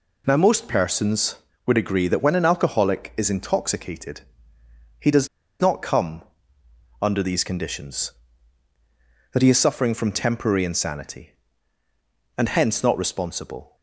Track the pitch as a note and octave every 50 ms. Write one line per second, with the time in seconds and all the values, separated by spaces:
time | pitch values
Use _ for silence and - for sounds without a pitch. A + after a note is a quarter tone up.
0 | _ _ _ _ _ C3+ C3+ D3+ F3 G#3 A#3 - - - - G2+ F2+ F2+ - -
1 | G#2+ G#2 G#2+ G#2 - - - - _ _ _ _ _ - A#2+ A#2+ F#2+ E2+ F#2+ F#2+
2 | F2+ F2 G2 E2 A#2 D3 F3 F3+ E3+ D#3+ F3 - - - - A2+ G2+ F#2+ A#2 -
3 | - - - - G#2 G2+ G2+ F#2 - - - G2 - - - - - - E2+ -
4 | - - D2+ - - - _ _ - - _ _ - - - - - _ _ _
5 | - D3 D3 C#3+ C3+ - _ _ _ _ _ _ F3+ F#3 D#3 - - - - B2
6 | F#2+ D#2+ D#2+ E2 - _ _ _ _ _ _ _ _ - - _ _ _ _ _
7 | G2+ G#2 G2+ G2 F#2 F#2 F2+ F2 - - F#2 F2 E2 D2+ - - C2+ C#2+ C2+ -
8 | - - _ _ _ _ _ _ _ _ _ _ _ _ _ _ _ _ _ _
9 | _ _ _ _ _ _ _ B2+ C3 C3 B2+ - - D3+ - - C3 A#2 A2+ -
10 | A#2 G#2+ G2 - - A#2+ A#2 - - A2+ G2+ F#2+ F#2 F2 E2+ - - E2 D2 D2
11 | C#2 - - C2 D2+ _ _ _ _ _ _ _ _ _ _ _ _ _ _ _
12 | _ _ _ _ _ _ _ - B2 A2+ - F3 D3 A2+ - - - B2 G#2+ -
13 | F2+ - - - F2+ E2+ - - D#2 - C2+ C2 - _ _ _